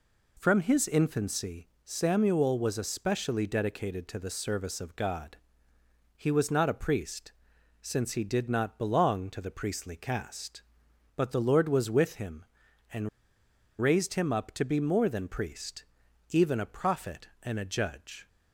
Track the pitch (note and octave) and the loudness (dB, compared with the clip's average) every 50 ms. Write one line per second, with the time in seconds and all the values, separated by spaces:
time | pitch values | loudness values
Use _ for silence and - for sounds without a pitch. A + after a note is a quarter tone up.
0 | _ _ _ _ _ _ _ - - F3+ G3+ G#3 D#3+ F#3+ C#4 C#4+ - - D3+ D#3 | _ _ _ _ _ _ _ 0 4 4 4 6 6 4 4 2 2 4 4 4
1 | D#3+ D#3 - A#2+ G#2 F#2+ - - - F#2+ E2+ E2+ - _ _ _ _ - - - | 4 4 2 -2 -2 -2 -4 -6 -6 -6 -10 -12 -16 _ _ _ _ -12 -4 0
2 | E3+ E3 F3+ G#3 G#3+ G3+ F#3 D#3+ C#3+ C3 C3 A#2+ A#2 A2+ G2+ A2 G2 - - - | 2 2 4 4 4 4 4 4 4 4 4 2 2 0 0 -2 -6 -6 -8 -2
3 | _ F#3 G3+ - - - B2 A2 G#2+ G2 - A2 G#2 G#2 - - A2 G2 F#2 F#2 | _ 0 0 0 -2 -2 0 0 0 0 0 0 0 0 -2 -4 -6 -4 -4 -6
4 | F2 - - G2 F2+ F#2 - - - - G#2+ G2+ F#2 F2+ - - F2+ E2 - - | -8 -6 -10 -8 -8 -6 -8 -6 -2 -2 -2 -2 -2 -4 -6 -8 -10 -10 -6 -4
5 | G#2+ G2 F2+ E2 D2+ D#2+ - - _ _ _ _ _ _ _ _ _ _ _ _ | -2 -2 -2 -4 -8 -14 -18 -20 _ _ _ _ _ _ _ _ _ _ _ _
6 | _ _ _ _ - D3+ D3 D3 C#3+ - D3 D3 E3 C#3+ G#2+ - - - D3 G#2 | _ _ _ _ -2 2 4 4 2 4 2 2 2 2 0 -2 0 0 0 0
7 | - - - - _ - _ _ _ _ _ _ _ _ _ _ - - - C3+ | 0 -6 -12 -14 _ -18 _ _ _ _ _ _ _ _ _ _ -12 -4 -2 -2
8 | A#2 - - B2 G#2+ G2+ A#2+ B2 B2 A#2 A#2+ A2+ A2+ G2+ _ - A#2+ G#2 A2+ D3+ | -2 -2 -2 -4 -2 0 0 -2 0 0 0 0 0 -2 _ -4 -2 2 4 4
9 | F3+ C#3+ G#2+ F#2+ F#2 G2 - G#2+ F#2 F#2+ - - - G#2 F#2 - - F2+ E2+ - | 4 4 2 -2 -4 -8 -10 -8 -10 -10 -8 -4 -4 -4 -4 -4 -8 -10 -12 -10
10 | - B2+ B2+ A2 F#2 - - - - - - - _ _ _ _ _ _ _ _ | -6 -4 -4 -4 -6 -8 -14 -14 -14 -14 -16 -18 _ _ _ _ _ _ _ _
11 | _ _ _ - C3 B2 - B2+ A2+ A#2+ C#3 D#3+ E3 D#3 C#3 C3+ A#2 A2 A2 C3+ | _ _ _ -4 -4 -2 0 0 2 4 4 4 4 4 2 2 2 4 4 2
12 | E3 D#3+ - - G#2+ F2+ D#2+ D#2 - _ _ _ _ _ _ _ _ _ - A2+ | 2 2 -2 -10 -10 -10 -10 -14 -18 _ _ _ _ _ _ _ _ _ -6 -6
13 | G#2+ G#2+ _ _ _ _ _ _ _ _ _ _ _ _ _ - A#2 C3+ D#3 F#3+ | -6 -6 _ _ _ _ _ _ _ _ _ _ _ _ _ 0 2 4 4 4
14 | F3 - - F#3+ F3+ D3+ A#2 A2 - - _ - C#3 B2+ D3+ D3 D3 D3 E3+ A3+ | 2 0 -2 -2 0 0 0 -2 -2 -6 _ -6 -2 0 0 0 0 2 2 2
15 | A#3+ F#3 A#2 G2+ F#2 F2+ - - G#2+ D#2 - - - - - - - _ _ _ | 2 2 0 -4 -6 -6 -4 -6 -6 -6 -6 -12 -14 -14 -14 -16 -20 _ _ _
16 | _ _ _ _ _ _ - D#3+ F3+ D3+ C3+ A2+ G2+ - - - - F#3 F#3 - | _ _ _ _ _ _ 2 2 4 4 2 -2 -2 -6 -8 -4 -2 -2 -2 -2
17 | - - D#2+ - - - _ _ - B2 A#2 G#2+ G2+ F#2+ - - A2 E2 D2 - | -6 -12 -12 -12 -16 -20 _ _ -8 -6 -4 -4 -4 -4 -2 -2 -2 -2 -4 -10
18 | _ - - - - _ _ _ _ _ | _ -18 -18 -18 -20 _ _ _ _ _